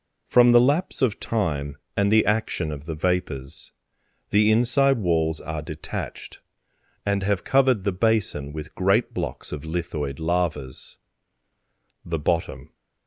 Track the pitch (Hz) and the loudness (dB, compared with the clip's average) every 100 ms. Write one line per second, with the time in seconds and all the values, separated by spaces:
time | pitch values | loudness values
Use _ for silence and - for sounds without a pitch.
0 | _ _ _ 123 120 120 127 156 - - | _ _ _ 6 8 6 4 2 -4 0
1 | 123 - - 113 90 71 71 69 _ - | 0 0 -2 0 2 0 -4 -8 _ 0
2 | 101 110 - 110 - - 80 73 76 78 | 4 4 4 0 -2 -4 -4 -4 -6 -2
3 | 90 90 - 69 65 - - _ _ _ | 0 0 -2 -8 -8 -14 -14 _ _ _
4 | _ _ _ 104 107 110 120 - 139 127 | _ _ _ 2 4 2 2 2 2 2
5 | 90 82 80 80 78 78 76 78 - 104 | 0 2 0 -4 -6 -6 -6 -8 -6 -6
6 | 78 - - - _ _ _ _ _ _ | -6 -10 -16 -18 _ _ _ _ _ _
7 | - 101 98 101 - 135 131 113 98 90 | -2 -2 0 -2 2 2 4 2 -2 0
8 | 113 113 - 76 69 76 73 - 92 110 | 2 2 0 -6 -6 -6 -8 -2 2 2
9 | - 101 71 - - 76 78 85 80 76 | 0 -4 -4 -6 -8 -6 -2 -4 -4 -4
10 | 69 69 80 87 87 76 65 - - - | -4 -2 0 2 0 -2 -10 -12 -14 -18
11 | _ _ _ _ _ _ _ _ _ _ | _ _ _ _ _ _ _ _ _ _
12 | 87 82 80 85 78 67 71 _ _ _ | -6 -2 0 0 -2 -12 -14 _ _ _